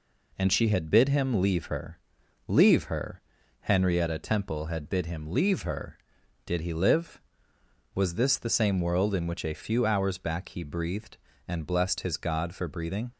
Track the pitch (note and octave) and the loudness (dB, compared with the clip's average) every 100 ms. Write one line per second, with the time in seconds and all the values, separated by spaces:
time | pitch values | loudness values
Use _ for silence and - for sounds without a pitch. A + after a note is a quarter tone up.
0 | _ _ _ - F#2+ - A2+ G2 D#2+ G#2 | _ _ _ -2 0 2 2 2 4 4
1 | C3+ C#3+ C3+ A2 G2 F2+ - C#2+ E2+ - | 6 2 2 2 2 0 -2 -6 -6 -14
2 | _ _ _ _ - G#2 G#3+ C3 - D#2 | _ _ _ _ 0 4 6 6 2 -6
3 | D#2 F#2 _ _ _ _ - F#2+ F#2 F2 | -6 -12 _ _ _ _ 0 2 4 2
4 | E2 D#2+ - G#2+ F#2+ D#2 D#2 E2 D2+ F#2 | 0 -2 -2 -2 -2 -4 -2 -4 -2 -2
5 | E2 E2 D#2 G2 G3 E3 E2+ D2+ - - | -2 -6 -2 0 0 0 -2 -4 -6 -14
6 | _ _ _ _ - F2 E2 D#2+ G2 D#3 | _ _ _ _ -4 -2 -2 2 4 4
7 | E3+ - _ _ _ _ _ _ _ - | 0 -20 _ _ _ _ _ _ _ 0
8 | F#2 E2+ C3+ - A#2 - G#2+ F#2+ E2+ F2 | 0 2 0 0 -4 0 2 2 2 2
9 | G#2 G2 E2+ E2+ D#2+ D2+ - A#2 A2 G#2 | 2 0 -2 -4 -4 -6 -2 0 2 0
10 | G2 F#2 E2 E2 - F2 D2+ E2+ E2+ G2+ | 0 -2 -4 -4 -6 -8 -6 -4 -2 -4
11 | - - _ _ - E2+ D#2 F2+ F#2 - | -8 -20 _ _ -6 -6 0 0 0 -2
12 | F#2 D#2 F2 D#2+ E2+ - E2+ E2+ E2 G2 | -4 -4 -2 -2 -4 -4 -6 -4 -4 -4
13 | A#2+ | -4